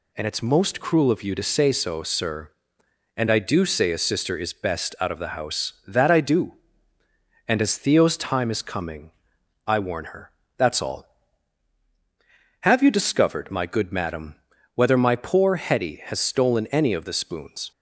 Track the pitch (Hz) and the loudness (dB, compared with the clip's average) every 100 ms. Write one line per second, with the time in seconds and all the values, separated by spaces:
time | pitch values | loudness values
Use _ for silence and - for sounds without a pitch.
0 | _ - 107 - 117 147 190 - - 160 | _ -6 -6 -4 2 2 2 -4 0 2
1 | 135 107 98 95 98 - 143 123 90 80 | 4 2 -2 -4 -2 2 2 2 -4 -6
2 | 78 - 85 78 76 _ _ _ _ _ | -6 -4 -4 -6 -12 _ _ _ _ _
3 | _ - 113 110 98 156 190 - 90 82 | _ -2 2 2 4 2 2 0 0 0
4 | - 98 - 85 87 - 101 87 - - | -2 -4 -4 -6 -6 -6 -4 -4 -6 -4
5 | 92 80 82 80 76 - - _ - 110 | -4 -4 -8 -8 -8 -8 -8 _ -2 2
6 | 147 170 139 165 123 _ _ _ _ _ | 4 4 2 0 0 _ _ _ _ _
7 | _ _ _ _ - 110 107 - - 156 | _ _ _ _ -4 0 0 -2 2 4
8 | 165 - - 131 120 110 - 104 82 78 | 4 2 -4 -2 -2 -4 -6 -8 -8 -10
9 | 78 _ _ _ _ _ - 107 95 82 | -16 _ _ _ _ _ -2 -2 0 -6
10 | 76 85 78 _ _ - 123 - 67 65 | -8 -14 -20 _ _ 0 2 2 -6 -8
11 | _ _ _ _ _ _ _ _ _ _ | _ _ _ _ _ _ _ _ _ _
12 | _ _ _ _ _ _ 185 254 277 208 | _ _ _ _ _ _ 4 6 6 4
13 | - - 92 78 - 95 90 113 92 95 | 0 2 2 0 -6 -4 -2 -2 -2 -2
14 | 82 82 78 - _ _ _ - 123 131 | -4 -6 -12 -16 _ _ _ 0 4 6
15 | 123 120 - 185 190 180 - 123 87 73 | 4 2 0 2 2 0 0 -2 -2 -8
16 | - - - - 127 117 107 147 147 87 | -8 -6 -2 2 2 2 0 0 2 0
17 | 82 - - 82 71 - - _ | -4 -8 -6 -10 -10 -14 -14 _